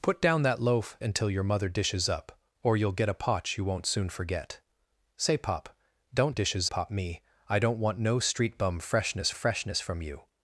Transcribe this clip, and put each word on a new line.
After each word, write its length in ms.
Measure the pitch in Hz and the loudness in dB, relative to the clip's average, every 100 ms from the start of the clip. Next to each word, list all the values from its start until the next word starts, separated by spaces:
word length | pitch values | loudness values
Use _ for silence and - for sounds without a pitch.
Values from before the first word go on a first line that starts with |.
"Put 180 | - 190 | 0 2
down 220 | 175 160 | 4 4
that 200 | 139 120 | 4 4
loaf 360 | 120 120 - - | 4 2 0 -4
until 260 | 113 - 107 | -2 0 0
your 140 | 95 | 2
mother 260 | 98 104 98 | 2 2 0
dishes 400 | 90 95 95 87 | 0 0 0 -2
up 300 | 80 - - _ _ | -2 -6 -20 _ _
or 140 | - 110 | 0 2
you'll 160 | 104 | 2
get 160 | 92 107 | 2 0
a 60 | |
potch 440 | 95 - 95 - - | 0 0 -2 -2 -4
you 60 | |
won't 220 | 98 92 - | -2 -2 -2
soon 220 | 117 92 | -2 -2
forget." 520 | - 87 87 - - _ _ _ _ _ - | -4 -4 -4 -6 -16 _ _ _ _ _ -4
"Say, 200 | - 151 | 0 0
pop" 400 | - 82 - _ _ _ _ | 0 -4 -6 _ _ _ _
"Don't 220 | - 143 | 0 0
'dishes 400 | 123 101 98 | 0 -2 0
pop' 260 | 90 - 87 | -2 -2 -4
me! 320 | 101 90 82 _ _ _ | -4 -6 -8 _ _ _
I 140 | 104 | 2
don't 180 | 117 113 | 2 2
want 200 | 107 101 | -2 0
no 200 | 110 120 | 0 2
street 400 | - - 117 - | 0 0 -2 0
bum 220 | 95 87 | 0 0
freshness 500 | - 113 - - - | 0 0 0 -2 -4
freshness 480 | - 120 107 - 90 | -2 -2 -2 -4 -6
from 220 | - 87 | -4 -6
you!" 220 | 78 71 - _ | -6 -10 -16 _